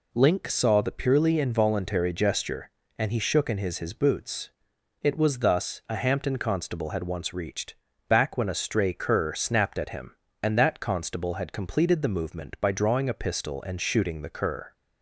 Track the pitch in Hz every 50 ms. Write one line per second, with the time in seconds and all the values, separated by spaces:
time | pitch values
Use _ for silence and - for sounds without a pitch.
0 | _ _ _ 117 127 151 180 190 - - - - - 117 107 104 107 - - -
1 | - 127 131 147 160 165 165 160 143 127 113 113 107 107 107 104 92 - 104 90
2 | 87 90 87 87 104 101 95 - - - 67 67 - - _ _ _ _ _ -
3 | 110 101 117 113 - - - 151 143 - 107 98 101 90 85 - 82 85 - _
4 | 143 143 107 71 - - - - - - _ _ _ _ _ _ _ _ _ _
5 | - 147 143 156 156 151 135 123 123 101 90 90 - - - - _ - 110 104
6 | 120 127 139 139 - 139 135 127 - 117 101 90 - - - 82 80 76 98 92
7 | 90 87 90 87 82 - - 90 85 71 - - - - - _ _ _ _ _
8 | _ _ 110 113 131 - - - 113 98 85 - - - - 110 101 92 87 _
9 | - - 117 98 82 78 78 - - - 117 110 101 - - 87 78 - - 69
10 | 62 - _ _ _ _ _ _ - 107 107 113 131 160 - - - - 98 87
11 | 82 - - 87 87 87 87 95 95 78 - - 98 - - 151 170 165 175 160
12 | 143 120 98 90 80 78 - 82 76 65 - _ - 101 98 98 104 107 120 131
13 | 135 131 117 _ - 92 85 - - 76 71 69 - 92 92 90 - - - 117
14 | 95 87 80 78 73 80 - - 104 87 71 - - - _ _ _ _ _ _